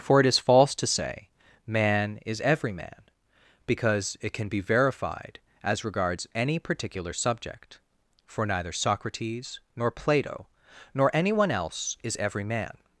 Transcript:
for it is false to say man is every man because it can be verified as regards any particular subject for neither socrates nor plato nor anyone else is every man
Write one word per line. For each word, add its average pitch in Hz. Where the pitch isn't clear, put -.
for 139
it 135
is 127
false 131
to -
say -
man 107
is -
every 131
man 85
because 107
it 107
can 104
be 104
verified 110
as 104
regards 92
any 131
particular 92
subject -
for -
neither 90
socrates 113
nor 117
plato -
nor 135
anyone 196
else -
is 113
every 101
man 107